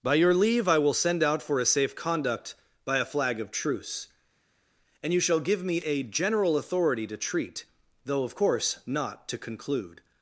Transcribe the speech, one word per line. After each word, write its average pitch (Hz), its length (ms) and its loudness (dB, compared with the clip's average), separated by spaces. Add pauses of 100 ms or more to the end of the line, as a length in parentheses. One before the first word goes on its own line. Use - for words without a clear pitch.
By 131 120 2
your 170 180 6
leave, 214 340 4
I 160 120 6
will 143 160 2
send 175 260 0
out 151 220 2
for 143 160 0
a 123 60 0
safe 139 300 2
conduct 147 600 -4 (300)
by 135 120 0
a 123 80 0
flag 127 340 -2
of 104 120 -6
truce, - 560 -6 (960)
and 160 100 0
you 180 60 4
shall 170 200 2
give 180 240 0
me 175 160 -2
a 147 240 -2
general 175 540 0
authority 139 500 0
to 104 100 -8
treat, - 480 -4 (380)
though, 139 200 -2
of 120 120 -6
course, - 520 0
not 127 420 -4
to 120 100 -6
conclude." 110 640 -6 (200)